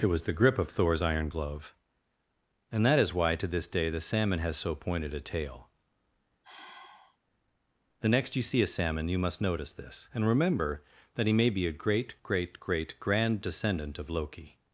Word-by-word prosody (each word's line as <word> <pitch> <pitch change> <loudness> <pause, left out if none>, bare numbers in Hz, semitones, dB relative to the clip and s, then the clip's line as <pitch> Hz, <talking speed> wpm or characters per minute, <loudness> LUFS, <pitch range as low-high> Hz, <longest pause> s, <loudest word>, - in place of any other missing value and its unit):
It 105 - +4
was 85 -2 0
the - - -2
grip 130 +3 +5
of 90 -5 +1
Thor's 85 +1 +1
iron 80 -2 0
glove; 75 -1 -7 1.0
and 110 0 +2
that 150 +3 +7
is - - +4
why 85 -2 +2
to 100 - -2
this 90 -3 -2
day 80 -3 0
the 80 0 -3
salmon 100 0 +1
has 80 -1 -2
so - - -1
pointed 80 -5 -4
a 75 - -5
tail. 70 -5 -7 2.3
The - - 0
next 130 +4 +2
you - - +2
see 120 +1 +2
a - - +3
salmon 80 -2 -1
you 90 +1 0
must 90 +2 -1
notice 85 -7 -2
this, - - -12
and 110 - -1
remember 115 - +2 0.3
that 115 - 0
he 110 - +4
may 115 +2 +5
be 95 -5 -1
a 80 - -3
great 105 - -1
great 90 -4 -3
great 80 0 -3
grand 110 +1 +1
descendant 80 -11 -2
of - - -9
Loki. 80 -2 -7
90 Hz, 185 wpm, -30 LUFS, 80-110 Hz, 2.3 s, that